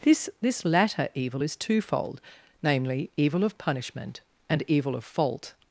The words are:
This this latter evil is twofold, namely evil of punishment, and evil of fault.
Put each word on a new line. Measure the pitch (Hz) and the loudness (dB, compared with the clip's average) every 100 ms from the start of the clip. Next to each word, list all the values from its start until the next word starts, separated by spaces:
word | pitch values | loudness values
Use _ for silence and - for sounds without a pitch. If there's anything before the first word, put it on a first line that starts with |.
This | 294 311 - - | 6 4 2 -2
this | 240 247 | -2 0
latter | 180 170 208 - 135 | 2 4 4 0 -4
evil | - 127 135 | -4 -4 -2
is | 147 - | -4 -4
twofold, | - 220 - 139 - - - - _ _ | -2 -2 0 -2 -2 -10 -18 -20 _ _
namely | 156 139 131 131 165 - | 0 0 0 -4 -4 0
evil | 147 175 | 2 2
of | 208 - | -2 -2
punishment, | - 131 - 127 123 - _ _ - | -4 -4 -6 -10 -12 -14 _ _ -2
and | 156 - | -2 2
evil | 147 135 123 | 2 2 -6
of | |
fault. | - - 143 120 - _ _ | -6 -2 0 -2 -12 _ _